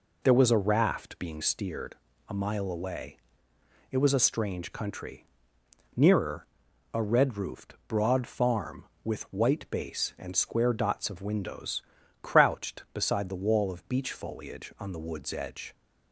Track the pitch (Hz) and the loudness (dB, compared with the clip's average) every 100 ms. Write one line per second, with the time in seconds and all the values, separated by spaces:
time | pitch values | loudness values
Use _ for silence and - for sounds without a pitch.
0 | _ _ 135 123 120 113 98 107 107 76 | _ _ 4 6 6 6 4 4 2 0
1 | - - 85 78 - - 95 73 64 - | -10 -8 -8 -4 -4 -4 -4 -6 -8 -12
2 | _ _ - 101 98 107 98 85 92 82 | _ _ -6 -2 0 0 -2 -4 -4 -6
3 | 67 - _ _ _ _ _ _ _ 131 | -8 -14 _ _ _ _ _ _ _ 2
4 | 139 135 - - 104 90 87 - 104 - | 2 4 0 0 -2 -4 -8 -6 -6 -6
5 | 64 - _ _ _ _ _ _ _ - | -12 -12 _ _ _ _ _ _ _ 4
6 | 156 170 78 80 - _ _ _ _ 113 | 6 6 2 -6 -10 _ _ _ _ -4
7 | 104 117 139 101 90 64 - - _ 107 | 2 4 4 0 -4 -6 -16 -20 _ 2
8 | 110 131 120 - 123 110 82 76 - _ | 4 2 0 0 2 2 -2 -12 -18 _
9 | 110 107 - 98 117 156 - 92 71 - | -4 -4 -4 2 2 2 -2 -4 -4 -6
10 | - - 90 92 - 117 123 117 104 - | -6 -6 -4 -2 0 2 2 2 0 0
11 | - 87 98 107 92 67 - - _ _ | -4 -6 -2 -2 -2 -6 -6 -8 _ _
12 | _ _ - 156 135 - - - - 104 | _ _ -6 0 0 0 -10 -14 -10 -6
13 | - 104 95 92 98 110 101 87 _ 127 | -2 -2 -2 -2 2 2 2 -4 _ -4
14 | 131 - 82 71 71 69 - - 98 85 | -4 -8 -10 -10 -10 -10 -12 -10 -6 -6
15 | 80 80 69 78 67 - - _ _ _ | -6 -6 -6 -6 -6 -8 -16 _ _ _
16 | _ | _